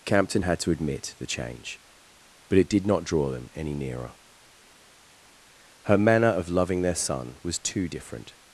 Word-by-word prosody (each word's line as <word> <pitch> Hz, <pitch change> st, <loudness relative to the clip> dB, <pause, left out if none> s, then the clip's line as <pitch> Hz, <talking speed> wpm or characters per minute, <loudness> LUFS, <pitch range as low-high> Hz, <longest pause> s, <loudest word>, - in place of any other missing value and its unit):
Campton 100 Hz, 0 st, +3 dB
had 90 Hz, -3 st, 0 dB
to 90 Hz, -, 0 dB
admit 75 Hz, -4 st, -3 dB
the -, -, -10 dB
change, -, -, -7 dB, 0.7 s
but 95 Hz, -, +5 dB
it 90 Hz, -, +5 dB
did 100 Hz, -2 st, +2 dB
not 95 Hz, -5 st, +2 dB
draw 75 Hz, -6 st, 0 dB
them 60 Hz, -1 st, -9 dB
any 75 Hz, -2 st, -6 dB
nearer. 65 Hz, -3 st, -8 dB, 1.7 s
Her 100 Hz, -, +4 dB
manner 115 Hz, +2 st, +6 dB
of 90 Hz, -5 st, -2 dB
loving 90 Hz, +1 st, +1 dB
their 90 Hz, -1 st, +1 dB
son 65 Hz, -7 st, -3 dB
was 85 Hz, -1 st, -3 dB
too 95 Hz, -6 st, -2 dB
different. -, -, -12 dB
85 Hz, 160 wpm, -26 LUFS, 70-95 Hz, 1.7 s, manner